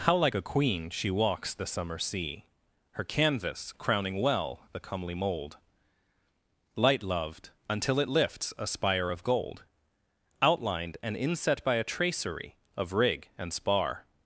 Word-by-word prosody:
How 170 - +7
like 155 -7 +4
a - - 0
queen 100 - 0
she 95 +3 -1
walks 110 +3 +1
the - - -6
summer 85 -2 -4
sea; 85 -8 -2 0.5
Her - - -4
canvas 150 -5 +1
crowning 95 -1 0
well 60 - +1
the - - -8
comely 90 -2 -7
mold 85 -5 -3 1.2
Light 130 +1 +5
loved 85 -5 -4 0.2
until 120 +6 +1
it 145 -2 +2
lifts 130 - +2
a - - -3
spire 95 -2 +2
of 90 0 -5
gold 125 0 -1 0.8
Outlined 85 0 +2
and 110 -2 -4
inset 155 +6 +1
by 130 -3 +3
a 115 - +2
tracery 175 +8 -2 0.2
Of - - -3
rig - - +2
and 90 -1 -6
spar. 100 +4 0
100 Hz, 145 wpm, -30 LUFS, 85-130 Hz, 1.2 s, How